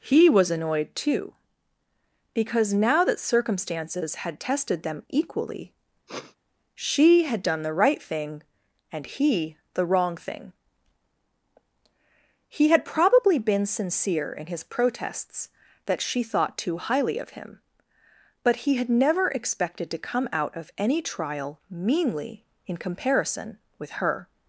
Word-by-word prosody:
He 320 +6 +8
was 190 - +5
annoyed 160 -2 -2
too 295 - -2 1.0
because 225 -2 +1
now 235 - +4
that - - +1
circumstances 180 -8 -1
had 165 -4 -7
tested 265 - -2
them 155 -2 -6
equally, 310 +5 -4 1.0
she 335 +4 +6
had 230 -10 -3
done 160 -3 -1
the 155 0 -3
right 240 - +3
thing 150 -1 -7 0.5
and - - -8
he 175 - 0 0.2
the 180 - +1
wrong 180 -1 +1
thing. - - -11 1.9
He 300 0 +3
had 325 - +5
probably 385 +1 +5
been 205 -3 +1
sincere 190 -5 -1
in 155 - -10
his 170 -2 -7
protests 245 0 -3 0.4
that - - -1
she 245 -1 -1
thought 225 - -1
too 170 -4 -3
highly 270 - 0
of - - -8
him; - - -15 0.8
but 240 -1 +3
he 275 +3 +1
had 250 0 -2
never 300 +10 +3
expected 180 - -3
to 165 - -3
come 245 +8 -3
out 155 -1 -2
of 165 -2 -11
any 265 +11 +1
trial 145 - -6
meanly 225 - -2 0.2
in 180 -3 -6
comparison 195 +11 -2 0.2
with - - -11
her. - - -2
210 Hz, 130 wpm, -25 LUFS, 165-270 Hz, 1.9 s, He